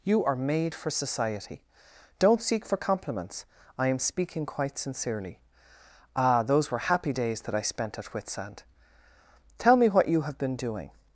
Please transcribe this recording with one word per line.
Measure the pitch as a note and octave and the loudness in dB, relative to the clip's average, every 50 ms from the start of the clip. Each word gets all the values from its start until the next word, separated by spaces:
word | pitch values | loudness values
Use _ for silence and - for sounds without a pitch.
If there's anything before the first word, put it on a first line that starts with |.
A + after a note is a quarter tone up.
| _ | _
You | F#3 G#3 A3 - | 2 2 2 2
are | C#3 C3+ | 2 0
made | B2 C3 C#3 D3+ D#3+ E3 E3 D#3+ | 0 0 0 0 0 0 -2 -4
for | - - D#3 | -6 -8 -6
Society.' | - - C#3+ - - - A#2 A2 G#2+ G2+ - - D#2+ - _ _ _ _ _ - - - - _ _ _ | -4 -4 -6 -6 -4 -2 -2 -2 -4 -6 -10 -12 -16 -16 _ _ _ _ _ -20 -20 -20 -20 _ _ _
'Don't | F#3 G3+ A#3 A3+ | 4 4 4 4
seek | - - A#3 G#3+ - | 2 -2 -2 -2 0
for | - G3+ | -2 -4
compliments. | F#3+ - - F#3+ F#3 - - A#2+ G2 F2 F2+ - - - _ _ _ - - _ | -2 0 -2 -2 -2 -2 -6 -6 -6 -6 -8 -12 -16 -16 _ _ _ -20 -18 _
I | - C3 | -2 0
am | C3 C3 C3 | 0 0 0
speaking | - - - - F3+ - - D#3+ D3+ | -2 -4 -2 -2 -4 -4 -4 -6 -6
quite | - - - C#3 C#3 - | -6 -4 -4 -4 -4 -4
sincerely. | - - C#3 C3 - - B2 A2 G#2+ F#2+ F#2 - _ _ _ _ _ _ _ - - - - - - _ _ _ | -8 -8 -8 -8 -6 -6 -4 -4 -4 -6 -8 -12 _ _ _ _ _ _ _ -20 -20 -20 -20 -20 -20 _ _ _
Ah, | C3 B2+ B2+ B2 A#2+ A2+ | 0 4 4 4 4 4
those | A#2 C#3 D3+ D3 - | 4 4 4 4 2
were | B2 A#2 | -4 -4
happy | - - F3 F3 - D3+ B2 | 2 2 0 2 2 -2 -2
days | B2+ A#2+ A#2 A2+ - | -2 -2 -2 -4 -4
that | - - G2+ | -6 -4 -4
I | G#2+ | -2
spent | G#2+ - - - A2+ A2 - | -2 -2 -4 -4 -6 -6 -6
at | - G#2 - - | -10 -12 -8 -8
Whitsand! | A2 - - - - G2 G#2 - - - _ _ _ _ _ _ _ _ _ _ _ _ _ _ _ _ _ - | -10 -8 -8 -10 -10 -10 -10 -14 -18 -20 _ _ _ _ _ _ _ _ _ _ _ _ _ _ _ _ _ -16
Tell | - - A#3 B3+ | 2 6 6 8
me | B3 A#3+ A3 | 8 6 6
what | F#3 G3 - | 6 4 4
you | - E3 D#3+ | 6 2 0
have | C#3+ D3+ C#3 | 0 -2 -4
been | - C#3 C3 C3 | -4 -4 -4 -2
doing. | B2+ C3 A#2+ G#2+ G2 D2 C#2+ _ - _ _ _ | -4 -4 -4 -4 -6 -10 -12 _ -20 _ _ _